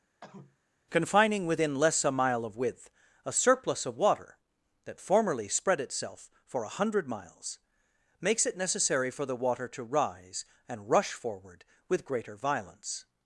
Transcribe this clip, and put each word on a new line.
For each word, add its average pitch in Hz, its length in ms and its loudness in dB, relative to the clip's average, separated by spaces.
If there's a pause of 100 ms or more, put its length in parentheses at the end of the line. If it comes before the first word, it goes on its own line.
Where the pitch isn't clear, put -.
(880)
Confining 202 560 4
within 156 300 2
less 156 280 4
a 147 80 4
mile 127 320 2
of 107 140 -10
width 120 320 -4 (340)
a 135 80 -6
surplus 247 540 2
of 120 100 -6
water 151 420 2 (480)
that - 140 -14
formerly 165 480 2
spread 180 320 0
itself - 520 -10 (140)
for 123 180 -4
a 104 120 -10
hundred 202 340 0
miles 98 500 -10 (600)
makes 220 240 0
it 269 100 -2
necessary 170 560 0
for 143 140 -6
the 131 100 -4
water 123 320 0
to 127 160 -10
rise 104 600 -4 (220)
and 107 220 -10
rush 180 220 4
forward 95 540 -10 (240)
with 180 160 0
greater 110 320 -6
violence. 117 720 -4 (180)